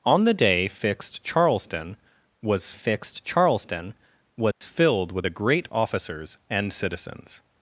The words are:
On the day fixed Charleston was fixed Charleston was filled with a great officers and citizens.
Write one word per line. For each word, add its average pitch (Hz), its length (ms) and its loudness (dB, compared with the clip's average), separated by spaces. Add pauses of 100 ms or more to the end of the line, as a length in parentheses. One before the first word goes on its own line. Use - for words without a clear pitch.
On 165 220 6
the 226 80 4
day 95 340 4
fixed - 560 -4
Charleston 101 720 0 (460)
was 104 300 0
fixed - 540 -4
Charleston 104 680 0 (440)
was 110 280 0
filled 104 480 2
with 92 160 -2
a 90 40 0
great 107 420 0
officers 92 680 -4 (100)
and 101 240 -2
citizens. - 720 -8 (200)